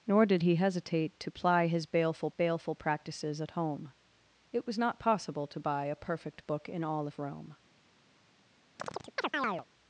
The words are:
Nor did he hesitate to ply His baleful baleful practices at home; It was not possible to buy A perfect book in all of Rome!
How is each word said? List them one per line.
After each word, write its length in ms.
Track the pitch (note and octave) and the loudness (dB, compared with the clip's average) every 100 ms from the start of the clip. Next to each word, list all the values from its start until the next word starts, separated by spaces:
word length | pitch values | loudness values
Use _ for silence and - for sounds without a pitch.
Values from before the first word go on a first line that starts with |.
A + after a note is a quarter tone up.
| - | 4
Nor 180 | G3+ | 6
did 160 | A3 F#3 | 6 6
he 140 | F3 | 4
hesitate 640 | E3 F#3+ F3+ - E3 D#3+ _ | 4 2 0 0 0 0 _
to 120 | - | -12
ply 360 | - F#3 F3 E3+ | 0 4 4 4
His 180 | E3+ | 0
baleful 460 | D#3 E3+ E3 D#3 D#3 | 2 2 2 0 -6
baleful 440 | - E3+ E3 - | 0 0 0 -4
practices 640 | D#3+ D#3 D3+ - - D3+ D3+ | -4 -2 -2 -4 -8 -6 -6
at 100 | D3+ | -6
home; 400 | - D#3+ C#3+ D3+ _ _ _ _ _ _ | -2 -2 -4 -10 _ _ _ _ _ _
It 140 | A#3+ B3 | -6 -4
was 120 | G#3+ | -2
not 220 | A#3 - | -2 0
possible 480 | A3+ G#3 - D3 C#3+ | 2 2 0 -6 -6
to 120 | D#3 | -4
buy 260 | D3+ C#3+ C#3+ | -2 0 -2
A 100 | D3 | -4
perfect 500 | - E3 D3+ - - | -4 -4 -6 -12 -6
book 220 | D3+ - | -4 -4
in 160 | F3 | -6
all 240 | D#3 D#3 D3 | -2 -2 -4
of 100 | - | -6
Rome! 380 | C#3+ D#3 D#3 D3 _ _ _ _ _ _ _ _ _ _ _ - - - - - - D4+ B3 F3 B2+ _ | -8 -8 -14 -18 _ _ _ _ _ _ _ _ _ _ _ -12 -10 -10 -10 -6 -4 -2 -2 -2 -8 _